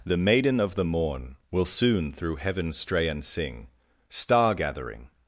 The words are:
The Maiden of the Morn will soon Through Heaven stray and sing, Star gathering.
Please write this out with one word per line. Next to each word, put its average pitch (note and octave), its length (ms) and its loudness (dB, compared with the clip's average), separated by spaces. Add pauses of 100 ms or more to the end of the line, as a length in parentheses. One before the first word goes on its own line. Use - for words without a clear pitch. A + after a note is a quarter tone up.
The F2+ 140 0
Maiden B2 420 4
of G2+ 140 0
the F#2+ 120 0
Morn D2+ 500 -2 (160)
will F2+ 140 2
soon G2 460 2
Through D#2+ 260 -4
Heaven F2 360 -2
stray E2 340 0
and D2+ 160 -4
sing, A#1+ 440 -4 (420)
Star A#2 460 2
gathering. C2 560 -6 (180)